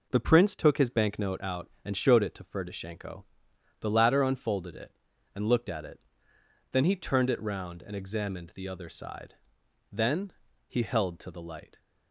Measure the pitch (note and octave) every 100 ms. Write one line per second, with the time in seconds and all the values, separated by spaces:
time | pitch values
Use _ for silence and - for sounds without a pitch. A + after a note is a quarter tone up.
0 | _ B2 - D#3+ G3+ - D#3 - B2 -
1 | G#2+ - G2 F#2 G2 F2+ F2 _ G#2 G2+
2 | - A#2+ G2 - G2+ G2+ F2 - F2 E2+
3 | - F#2 - _ _ _ _ _ G#2+ G#2+
4 | A#2 C#3 C3 C3 - G2+ F2 - - _
5 | _ _ _ G2+ G#2+ A#2+ - D#2+ D2+ -
6 | _ _ _ _ _ _ _ C3 D#3+ F#3+
7 | - C3 B2+ A#2 G#2+ G2 F2+ F2 - G2+
8 | F#2+ G#2+ G#2 F#2 E2+ - F#2 F2+ E2+ -
9 | E2+ - G1+ _ _ _ _ _ _ G2+
10 | A#2 D#3+ G3+ _ _ _ _ B2 A2 A#2
11 | F#2+ E2+ - F2 E2+ D#2 - _ _ _
12 | _